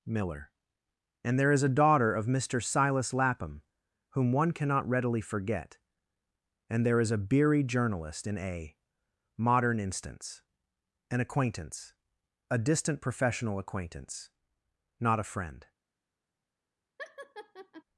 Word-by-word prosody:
Miller, 90 -10 -5 0.7
and 125 +2 +1
there 140 +1 +5
is 145 -2 +5
a 145 - +3
daughter 150 -4 +5
of 110 +1 -3
Mister 130 -1 0
Silas 135 +1 +1
Lapham 125 - -1 0.5
whom 125 -2 +1
one 150 +6 +3
cannot 140 -5 0
readily 125 -2 +1
forget, 105 - -5 0.9
and 115 +1 0
there 120 -1 +4
is 115 -1 +2
a 115 - +1
beery 145 +9 +4
journalist 110 - -2
in 105 -1 -4
a 85 -5 -9 0.6
"Modern 120 0 +3
Instance," 95 -3 -8 0.7
an 125 - -1
acquaintance, 120 - -4 0.6
a 125 - +1
distant 155 +5 0
professional 120 -4 -1
acquaintance, 90 -8 -9 0.7
not 115 -1 +2
a - - -3
friend. 80 -14 -9
120 Hz, 115 wpm, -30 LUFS, 100-130 Hz, 0.9 s, there